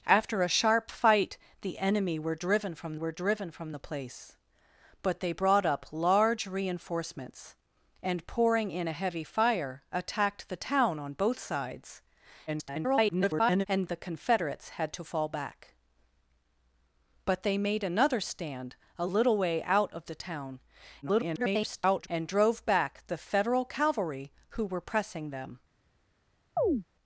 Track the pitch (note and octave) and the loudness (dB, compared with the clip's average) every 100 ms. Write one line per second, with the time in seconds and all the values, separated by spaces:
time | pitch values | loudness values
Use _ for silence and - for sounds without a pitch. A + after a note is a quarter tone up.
0 | - G3+ - G#3 F3+ - A3+ A3+ - - | 6 4 4 0 2 4 4 2 0 4
1 | A3+ G#3+ - - - - G3+ - F#3+ G#3 | 6 6 2 -4 -20 -8 -8 -2 0 2
2 | F#3 D#3 D#3 D#3+ F3+ G#3 G3+ D#3+ E3 D#3 | 0 -2 -2 -2 0 0 0 -8 -8 -4
3 | D#3+ D#3+ F#3 G#3+ F3+ - D#3+ D3 - D3 | -6 -2 -2 -2 -4 -8 -8 -8 -8 -8
4 | B2+ - - _ _ _ _ _ - _ | -8 -12 -20 _ _ _ _ _ -20 _
5 | F#3+ E3+ F3+ E3 F#3+ G3+ F3+ C#3+ - D#3 | -4 -2 -4 2 4 6 4 0 -4 0
6 | E3+ G3 A3 A3+ G3 F#3+ F#3+ F3+ - E3+ | 4 6 4 2 -4 -4 -2 -4 -4 -4
7 | E3 - B2+ - - - _ _ _ _ | -4 -10 -12 -14 -20 -20 _ _ _ _
8 | F#3 F3+ - - A#3 A3+ G#3+ F3 E3+ D3+ | -4 -4 -4 2 2 2 0 -2 -4 -2
9 | F#3+ E3+ D#3 - A#3 G#3+ C3+ C3 _ F3+ | -4 -4 -4 0 2 2 -4 -8 _ -6
10 | - - G3+ - - F3+ - C#4 A3+ D3+ | -4 0 -2 -2 -10 -10 -2 2 2 0
11 | C#3+ C#3 G3+ B3 - D3+ B2+ C3 - - | -6 0 0 0 -4 -4 -4 -8 -16 -20
12 | _ _ - - - D3+ - D#3+ D#3+ F3+ | _ _ -20 -14 -6 -6 -4 -4 0 2
13 | A3 F3+ F#3+ D#3 A3+ F#3 G3 G3 F3+ E3+ | 2 2 0 2 2 2 2 0 -2 -6
14 | - E3 - A3+ D#3 C3 - - D#3 - | -6 -6 2 2 2 -6 -12 -6 -4 -4
15 | E3 D#3+ D#3 D#3 C#3 - - _ _ _ | -6 -4 -2 -4 -8 -12 -20 _ _ _
16 | _ _ _ _ _ _ _ _ _ _ | _ _ _ _ _ _ _ _ _ _
17 | _ _ - F#3 G#3+ G3 G3+ G#3+ F#3+ F3+ | _ _ -2 0 0 0 0 0 -2 2
18 | D4 A#3 - - D#3 C3 B2+ - _ - | 2 2 -4 -8 -8 -8 -10 -14 _ -4
19 | E3+ G3 A#3+ G#3+ F3+ E3 - G3 G#3+ E3 | 0 2 4 4 2 0 2 2 2 -6
20 | - D#3+ - D#3 C3+ C3 _ - - - | -10 -12 -8 -8 -8 -12 _ -20 -20 -12
21 | C#3+ G#3 E3+ E3 G#3 G#3 G#3+ - F#3 F#3+ | 0 0 2 0 0 0 -2 0 2 2
22 | - E3+ D#3+ G3 G#3+ A3+ - F#3 C#3 - | -2 -4 0 4 4 2 2 2 2 -6
23 | - E3 - G3+ G#3+ B3+ B3 - D4+ C4 | -8 -8 0 0 2 0 -2 0 0 2
24 | E3+ C3+ C#3 - _ - G#3 F3+ - A3 | -2 -4 -10 -18 _ -4 -2 -4 -2 -2
25 | G3 E3+ D3+ C3+ C3 B2 _ _ _ _ | -2 -8 -8 -8 -10 -14 _ _ _ _
26 | _ _ _ _ _ F5 A#4 B3+ - _ | _ _ _ _ _ 0 2 0 -4 _